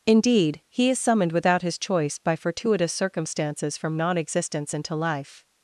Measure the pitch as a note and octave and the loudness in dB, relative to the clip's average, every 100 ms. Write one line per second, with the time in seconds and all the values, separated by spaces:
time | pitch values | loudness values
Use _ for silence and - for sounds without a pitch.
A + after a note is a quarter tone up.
0 | - A3 A#3+ A#3 D#3 D3 _ - B3+ B3+ | 6 6 6 4 2 -2 _ 0 0 2
1 | - A3+ E3+ E3+ F3+ F3+ F3 - - F#3 | 2 2 2 2 2 2 0 -6 -2 0
2 | D3 - E3+ E3 F3 E3+ A#3 G3+ E3+ - | 0 -2 -4 -2 -4 -2 0 0 0 -2
3 | F#3+ - D#3+ - D3+ D3 D3+ - D#3 D#3 | -4 -4 -6 -4 -4 -4 -6 -4 -4 -2
4 | E3 F3 D#3 F3 E3 D3+ D3 D3+ D3 D#3 | 0 -2 -2 -4 -2 -6 -4 -6 -6 -4
5 | E3 D3 C#3 - _ _ | -2 -4 -8 -20 _ _